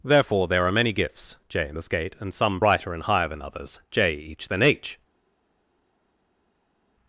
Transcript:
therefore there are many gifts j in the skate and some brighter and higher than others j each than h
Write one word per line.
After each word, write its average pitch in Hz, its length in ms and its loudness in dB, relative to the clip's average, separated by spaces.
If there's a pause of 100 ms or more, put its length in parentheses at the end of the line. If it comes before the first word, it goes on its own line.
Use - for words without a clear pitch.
therefore 123 440 4
there 90 180 2
are 90 60 2
many 113 220 2
gifts - 440 -4 (100)
j 80 200 -2
in 76 100 -10
the 82 80 -6
skate 82 360 -4
and 98 140 -8
some 98 260 0
brighter 95 360 2
and 82 100 -8
higher 90 260 0
than 76 120 -10
others 69 400 -12 (100)
j 90 240 2
each 78 340 -12
than 95 160 -2
h - 360 0 (2000)